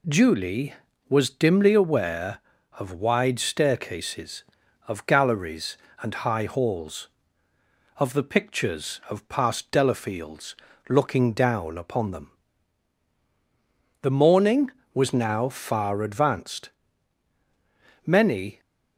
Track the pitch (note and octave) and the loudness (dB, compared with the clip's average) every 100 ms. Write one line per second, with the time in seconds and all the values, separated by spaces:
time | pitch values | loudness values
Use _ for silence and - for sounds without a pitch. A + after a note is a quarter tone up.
0 | E3+ D3 B3+ C3 F2+ G#2 C#3 - _ _ | 0 4 4 4 -2 -6 -8 -12 _ _
1 | _ C#3 B2+ _ D#3+ F#3+ G3+ G#3+ F3 C#3 | _ 2 2 _ 4 6 6 6 4 0
2 | E2+ E2 F#2 G#2+ _ _ _ - G2 E2+ | 0 -4 -8 -10 _ _ _ -12 -12 -4
3 | A2 A#2+ B2+ A#2+ - - D3 B2 - E2+ | 0 2 0 -2 -4 0 2 0 -4 -10
4 | - - D#2+ - _ _ _ _ - G#2 | -10 -12 -14 -16 _ _ _ _ -10 -10
5 | - C#3+ C3+ A2 E2+ D#2+ - - _ - | 2 2 4 0 -6 -10 -12 -14 _ -12
6 | A2+ - B2 A2 G#2+ C3+ A#2+ F2+ D#2 - | -10 -6 -4 -4 -4 -2 -4 -4 -10 -14
7 | - _ _ _ _ _ _ _ _ - | -18 _ _ _ _ _ _ _ _ -4
8 | C3+ C#3+ C3+ - - - A2 D#2+ - - | -2 -2 -2 -2 -2 -6 -6 -6 -10 -14
9 | - G#2 _ - B2 - - D3 C#3 A2 | -12 -12 _ -2 -2 -2 0 2 2 0
10 | - F#2 D#2 D#2 - - - _ - C3 | -6 -10 -12 -14 -18 -20 -20 _ 2 2
11 | C3 C3 B2 G#2+ B2 A2 D#2+ E2+ F2 B2+ | 2 2 2 2 2 0 -6 -10 -8 -6
12 | G#2 E2+ D2 _ _ _ _ _ _ _ | -6 -8 -16 _ _ _ _ _ _ _
13 | _ _ _ _ _ _ _ _ _ _ | _ _ _ _ _ _ _ _ _ _
14 | C#3 C3+ D3+ F#3 G3+ C4 C4+ _ _ C#3 | -2 4 6 6 4 2 0 _ _ -2
15 | C3+ C3 A2 G#2+ C3 - - A2 G#2 G#2 | 0 0 0 0 -2 -6 -4 -2 0 -2
16 | G#2+ G#2 D3 G#2+ - - - _ _ _ | -4 0 0 0 -8 -14 -16 _ _ _
17 | _ _ _ _ _ _ _ _ _ _ | _ _ _ _ _ _ _ _ _ _
18 | - F#3 A3 G#2 G2 - _ _ _ | 0 2 2 -2 -8 -14 _ _ _